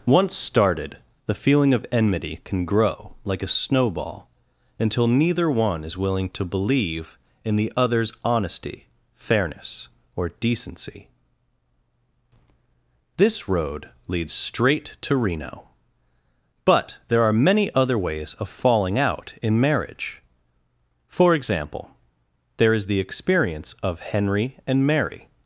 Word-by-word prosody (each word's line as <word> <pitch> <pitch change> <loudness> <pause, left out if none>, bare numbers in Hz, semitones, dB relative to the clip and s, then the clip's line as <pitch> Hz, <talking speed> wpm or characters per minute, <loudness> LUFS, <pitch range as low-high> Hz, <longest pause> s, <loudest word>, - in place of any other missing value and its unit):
Once 180 +9 +5
started, - - +2 0.3
the - - -1
feeling 140 -1 +4
of 115 - -3
enmity 95 -9 0
can 90 -3 -3
grow 105 +2 0
like 95 -3 -4
a - - -4
snowball 125 0 0 0.5
until 115 +2 +1
neither 165 +7 +3
one 110 - 0
is 80 +3 -7
willing 95 0 -1
to 95 - -6
believe 95 -3 -2 0.2
in 110 -1 -1
the 105 +1 0
other's 115 -3 +2
honesty, 115 -7 -2 0.3
fairness, - - -2 0.3
or 90 -1 -3
decency. 115 +6 -4 2.1
This 215 +3 +3
road 90 -5 -3 0.2
leads 85 -4 -3
straight 135 +6 0
to 140 - +1
Reno. 95 - -4 1.0
But - - +3
there 115 0 +3
are 110 -1 +4
many 190 - +4
other 130 -2 +3
ways 80 -6 -3
of - - -7
falling 105 -6 +2
out - - -1
in 110 +1 +2
marriage. 135 - -1 0.8
For 180 -2 +5
example, 105 - -3 0.7
there 110 -1 +5
is 105 -3 -1
the 100 -2 0
experience 95 - -1
of 90 -3 -3
Henry 105 +6 -2
and 135 0 +2
Mary. 150 -4 0
110 Hz, 125 wpm, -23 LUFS, 95-130 Hz, 2.1 s, Once